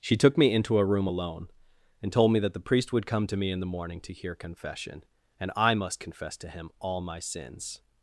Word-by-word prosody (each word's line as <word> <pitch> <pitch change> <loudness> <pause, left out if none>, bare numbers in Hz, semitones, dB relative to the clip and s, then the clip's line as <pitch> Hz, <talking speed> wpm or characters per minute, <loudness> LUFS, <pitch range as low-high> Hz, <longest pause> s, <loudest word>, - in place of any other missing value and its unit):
She 115 - +2
took 140 +4 +7
me 145 -5 +8
into 110 0 +3
a 100 - +5
room 100 0 +2
alone, 90 -2 -4 0.5
and - - -5
told 115 -1 +7
me 110 - +5
that 100 -3 0
the - - -9
priest 125 +5 +1
would 115 -4 +2
come 105 -2 0
to 100 - -4
me 95 -1 0
in 90 - -3
the 95 - -4
morning 85 -1 -7
to 95 - -11
hear 90 -1 -9
confession, 85 0 -10 0.4
and - - -5
I 115 +1 +6
must 95 -3 -3
confess - - -10
to - - -13
him 80 -1 -13
all 95 -1 -4
my 85 -1 -8
sins. - - -8
95 Hz, 240 wpm, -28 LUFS, 90-110 Hz, 0.5 s, me